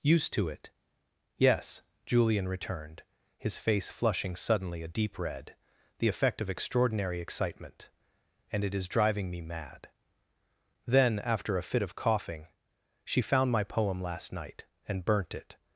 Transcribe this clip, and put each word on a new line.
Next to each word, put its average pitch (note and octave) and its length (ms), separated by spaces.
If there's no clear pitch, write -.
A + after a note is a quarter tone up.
"Used D#3 300
to F2+ 160
it! - 220
Yes," - 460
Julian A2+ 400
returned, D#2+ 560
his - 200
face G#2 340
flushing F#2+ 440
suddenly F#2 460
a E2 60
deep G#2+ 320
red, D2 360
the A#2 80
effect - 340
of F#2 80
extraordinary G2+ 720
excitement; - 720
"and G#2 120
it G2 100
is F#2+ 140
driving G#2 420
me F2 120
mad." E2 480
Then, A#2+ 320
after A2+ 360
a F2+ 80
fit A2+ 200
of F2+ 120
coughing F2 520
"She - 160
found C3 300
my A2 120
poem G2 380
last F2 320
night, D#2+ 320
and F#2+ 180
burnt G#2 300
it." - 220